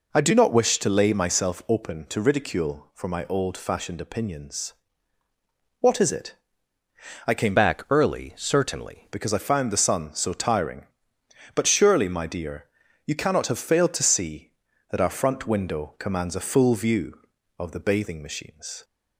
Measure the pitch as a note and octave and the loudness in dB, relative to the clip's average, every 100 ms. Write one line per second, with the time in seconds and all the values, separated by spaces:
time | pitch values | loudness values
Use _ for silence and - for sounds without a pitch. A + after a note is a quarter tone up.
0 | _ E3 D3+ A3+ A#3+ A#2 A2 - G#2+ G2+ | _ 0 4 4 6 4 2 0 2 4
1 | G#2 G#2 F2+ - F#2 F2 - A2 - D#2+ | 4 2 0 0 -2 -4 -2 -2 -2 -10
2 | D#2 A2 A2 C#3+ - F#2 D#2 C#2+ - - | -6 0 2 0 -2 -4 -2 -6 -16 -10
3 | F#2+ F2 - F#2+ F#2 F#2 - F#2 - E2+ | -6 -6 -4 -2 -2 -4 -6 -4 -6 -10
4 | D#2+ - A2 D2+ C#2+ - - _ _ _ | -8 -6 -6 -8 -12 -12 -12 _ _ _
5 | _ _ _ _ _ _ _ _ B3 A#3+ | _ _ _ _ _ _ _ _ 2 4
6 | G3 - - _ _ _ _ _ _ _ | 0 0 -10 _ _ _ _ _ _ _
7 | - - - A#2 A2 F#2+ G2 D#2 - D3 | -20 -8 -4 0 2 4 4 2 0 2
8 | B2 B1+ C2 - - C#3+ C3+ C2 G#1 - | 2 0 -12 -12 0 0 0 -6 -12 -16
9 | _ G2 A2+ G2 - C#3+ B2 G2 - F#2+ | _ -8 -2 -2 0 0 0 0 0 0
10 | D2+ - F#2+ E2+ - A2 D2+ C2 - _ | -4 -6 -6 -2 0 0 -2 -8 -18 _
11 | _ _ _ _ - - - - G3+ F3+ | _ _ _ _ -6 -2 0 4 6 6
12 | F#2 F2 D#2+ F#2 D#2 C#2+ _ _ _ _ | 2 -2 -4 -6 -6 -10 _ _ _ _
13 | - D3+ G3+ F#3 - A#2+ - E3 E3+ E3+ | -6 -2 0 0 0 -4 2 4 4 2
14 | B2+ - E2+ D#2 _ _ _ _ _ G#2 | 0 0 -2 -10 _ _ _ _ _ -2
15 | F2+ - C3 C3 - G#2+ F2+ D#2+ D2+ _ | 0 2 0 0 -2 -2 -2 -6 -6 _
16 | G#2 F#2 F2 F#2 - C#3 B2+ A2 A2+ A2+ | -4 -4 -4 -6 0 4 4 4 2 0
17 | C2+ - _ _ _ _ F2 F2+ G#2 G2+ | -2 -12 _ _ _ _ -8 -4 0 0
18 | G#2 D#2+ D2 - - _ - - _ _ | -2 -10 -12 -12 -14 _ -16 -16 _ _
19 | _ | _